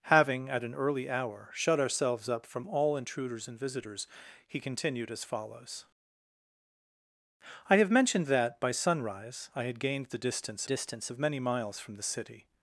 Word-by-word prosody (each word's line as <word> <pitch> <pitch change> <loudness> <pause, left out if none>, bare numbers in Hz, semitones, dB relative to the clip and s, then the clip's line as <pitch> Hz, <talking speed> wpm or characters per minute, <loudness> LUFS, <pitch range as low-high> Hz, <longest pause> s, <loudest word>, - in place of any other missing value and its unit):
Having, 135 -4 +6
at 125 -2 -1
an 120 0 -6
early 135 -1 -1
hour, 115 -5 -3
shut 165 -2 +3
ourselves 125 -3 +1
up 120 -2 -2
from 125 - -8
all 145 0 +2
intruders 120 -3 -6
and 120 -2 -12
visitors, 125 -6 -5 0.4
he - - -5
continued 125 -4 -3
as 110 - -5
follows. 110 -3 -8 1.8
I 195 - +10
have 215 0 +6
mentioned 245 - +6
that, 120 -3 +3
by 125 +1 +1
sunrise, 120 - -1
I 125 - -2
had 120 -1 -5
gained 135 0 -1
the 120 - -6
distance 120 -4 -3
distance 125 -5 -3
of 125 +2 -10
many 150 -2 +1
miles 125 -5 -2
from 105 - -11
the 105 - -13
city. - - -4
125 Hz, 165 wpm, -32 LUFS, 115-140 Hz, 1.8 s, I